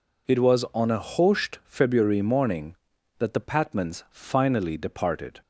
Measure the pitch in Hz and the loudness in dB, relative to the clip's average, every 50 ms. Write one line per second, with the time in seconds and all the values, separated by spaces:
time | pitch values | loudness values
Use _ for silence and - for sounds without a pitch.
0 | _ _ _ _ _ - 131 123 123 127 127 123 120 - - 113 113 113 113 104 | _ _ _ _ _ -2 0 4 4 4 4 4 0 -4 -2 -2 0 0 0 -2
1 | - - - - 175 190 208 - - - - - _ _ - - 139 123 123 120 | -4 -6 0 2 2 4 2 0 -2 -8 -10 -18 _ _ 0 0 0 2 4 2
2 | 107 104 104 101 101 107 123 139 135 117 90 78 76 80 87 _ _ _ _ _ | 2 2 2 0 0 0 0 0 0 0 -2 -4 -6 -12 -16 _ _ _ _ _
3 | _ _ _ _ 117 107 - 120 - - - 151 156 - - 104 90 85 82 - | _ _ _ _ -6 -4 -4 -6 -6 -2 -2 -2 -2 0 -2 -4 -4 -4 -6 -12
4 | - _ _ - - - - 135 131 135 131 110 92 82 80 78 85 82 _ - | -16 _ _ -20 -10 -2 0 2 2 2 0 0 -2 -2 -6 -6 -8 -10 _ -4
5 | 90 87 80 69 73 62 _ - _ | -2 -2 -2 -4 -8 -14 _ -18 _